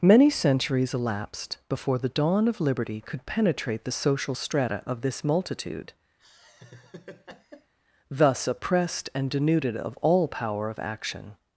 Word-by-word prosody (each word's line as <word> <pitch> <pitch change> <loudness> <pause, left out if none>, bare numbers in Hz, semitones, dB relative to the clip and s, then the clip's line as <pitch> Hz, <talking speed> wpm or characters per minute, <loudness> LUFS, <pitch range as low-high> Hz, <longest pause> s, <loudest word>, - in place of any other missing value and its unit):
Many 235 +11 +10
centuries 135 - +2
elapsed 115 -4 -4
before 130 -2 -1
the 130 - -2
dawn 170 - +2
of 235 -3 -1
liberty 120 -8 -1
could 130 +3 -10
penetrate 155 - -1
the 125 - -4
social 140 0 0
strata 125 -5 -1
of 125 -2 -5
this 135 +3 -4
multitude, 165 +5 -3 2.2
thus 140 -3 +3
oppressed 175 +7 -1
and 135 0 -2
denuded 145 -4 +1
of 115 +3 -7
all 165 0 +4
power 105 -2 -4
of 110 - -10
action. 105 -1 -7
135 Hz, 130 wpm, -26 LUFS, 120-160 Hz, 2.2 s, Many